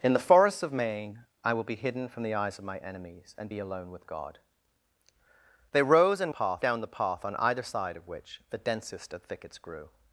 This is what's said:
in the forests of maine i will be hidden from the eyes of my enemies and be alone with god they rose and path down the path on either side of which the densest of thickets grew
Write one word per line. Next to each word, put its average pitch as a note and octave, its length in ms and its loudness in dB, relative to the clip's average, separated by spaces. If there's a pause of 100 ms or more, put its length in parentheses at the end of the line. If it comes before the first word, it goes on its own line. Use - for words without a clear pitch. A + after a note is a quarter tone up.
in B2+ 100 6
the B2+ 60 4
forests F#3+ 440 8
of D3+ 100 -6
maine A2 520 -4 (180)
i A#2 100 2
will A2+ 100 0
be A2 120 -4
hidden B2 320 -4
from A#2+ 160 -8
the A2 100 -2
eyes G2+ 240 -2
of G2+ 80 -14
my F#2+ 140 -8
enemies F2+ 580 -14
and G#2+ 120 -10
be G#2 120 -8
alone F#2 320 -8
with F2+ 160 -16
god D2+ 320 -10 (1300)
they C#3+ 120 4
rose F3 380 6
and E3 120 -2
path G2+ 360 -2
down A#2+ 200 2
the G#2+ 80 -6
path F#2 360 -4
on G2+ 120 -4
either B2 260 0
side F#2 340 -6
of E2+ 120 -16
which - 420 -12
the A2+ 80 -6
densest - 560 -6
of F2+ 80 -12
thickets - 360 -14
grew D#2 320 -12 (220)